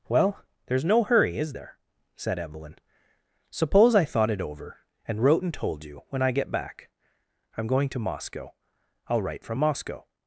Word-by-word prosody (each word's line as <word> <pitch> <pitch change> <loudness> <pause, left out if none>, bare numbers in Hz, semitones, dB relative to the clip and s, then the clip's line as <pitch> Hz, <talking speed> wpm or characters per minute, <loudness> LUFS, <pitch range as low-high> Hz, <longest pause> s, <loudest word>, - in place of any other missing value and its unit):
"Well, 200 0 +2 0.2
there's 130 +4 0
no 220 +6 +5
hurry, 235 +1 +4
is 150 -1 -3
there?" - - -13 0.4
said 90 - -4
Evelyn. 80 -2 -10 0.7
"Suppose 200 +9 +5
I 195 -5 +6
thought 110 -6 +1
it 105 - -3
over 75 -5 -8 0.3
and 115 0 -4
wrote 155 +7 +5
and 175 -3 -3
told 75 - -5
you 75 -1 -14
when 135 -1 -4
I 130 0 +3
get 135 +2 -2
back? - - -6 0.7
I'm 110 0 -3
going 135 +3 +1
to 130 - -6
Moscow; 110 - -6 0.6
I'll - - +1
write - - -6
from 115 +3 -5
Moscow." 150 0 -2
130 Hz, 175 wpm, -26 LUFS, 110-160 Hz, 0.7 s, I